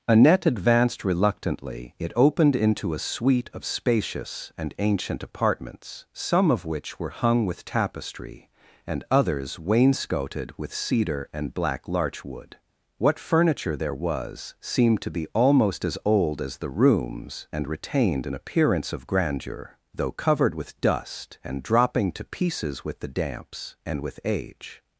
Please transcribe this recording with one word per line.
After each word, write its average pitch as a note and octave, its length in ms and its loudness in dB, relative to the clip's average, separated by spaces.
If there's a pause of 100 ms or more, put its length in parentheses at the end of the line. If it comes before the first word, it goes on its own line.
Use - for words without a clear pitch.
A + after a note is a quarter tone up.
Annette C#3 400 8
advanced A#2+ 580 2
reluctantly. E2+ 920 -2
It E2 160 -4
opened D3 400 4
into G#2 400 0
a D2+ 40 -6
suite B2 540 0
of - 100 -10
spacious - 960 -4
and D#2+ 220 -4
ancient G2+ 420 0
apartments, - 920 -4
some F3+ 380 2
of G#2 160 0
which D#2 340 -6
were D#2 120 -4
hung A#2 340 2
with F2+ 200 -4
tapestry, B1 840 -6 (380)
and D#2 240 -4
others E2+ 480 0
wainscoted E2+ 1000 0
with D2+ 160 -8
cedar D#2+ 580 -2
and D2 220 -4
black D#2 340 -4
larch F2 380 -2
wood. C2 320 -12 (400)
What C#3 220 0
furniture D#3+ 560 2
there D2 180 -2
was, C2+ 680 -6
seemed A#2 400 4
to - 80 -4
be E2 240 -4
almost A#2+ 500 4
as D#2 220 -2
old F2 340 4
as C#2 180 -6
the D2+ 120 -4
rooms, C2+ 840 0
and D2+ 160 -4
retained D#2 580 0
an C#2 80 -4
appearance G#2 600 0
of C#2 120 -8
grandeur, C#2+ 680 -2 (180)
though C2+ 180 -2
covered C#3+ 420 0
with - 260 -10
dust, - 640 -2
and C2+ 180 -6
dropping A2+ 520 2
to - 100 -10
pieces - 640 -4
with D#2 140 -6
the D2 100 -8
damps, - 760 -6
and D#2 160 -4
with C#2+ 240 -6
age. - 580 -6 (180)